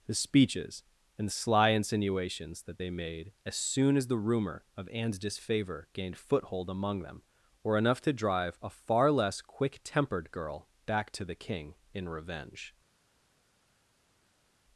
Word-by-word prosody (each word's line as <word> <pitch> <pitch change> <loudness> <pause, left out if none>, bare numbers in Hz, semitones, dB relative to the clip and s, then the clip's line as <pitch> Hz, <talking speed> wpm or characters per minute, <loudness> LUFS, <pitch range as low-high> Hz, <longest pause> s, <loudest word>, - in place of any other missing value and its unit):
The - - -3
speeches 135 -2 +4 0.3
and 105 -2 -3
sly 110 0 +6
insinuations 95 -5 0
that - - -13
they 90 -2 -5
made 85 +2 -7
as - - -6
soon 140 +1 +4
as 135 -2 +2
the 125 -1 +1
rumor 105 -6 0
of 95 -2 -10
Anne's 115 -2 -3
disfavor 105 0 -3
gained 95 -2 -6
foothold 95 -10 -1
among 95 0 -3
them 70 - -15 0.4
were 110 0 +3
enough 120 +4 +4
to 155 - +3
drive 95 -7 0
a - - -6
far 120 +6 +4
less 100 -9 +2
quick 135 0 -3
tempered 115 - -1
girl - - -8 0.2
back 105 -1 0
to - - -7
the - - -8
king 75 0 -8 0.2
in 95 -3 -7
revenge. 80 -3 -9
100 Hz, 145 wpm, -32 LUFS, 90-115 Hz, 0.4 s, sly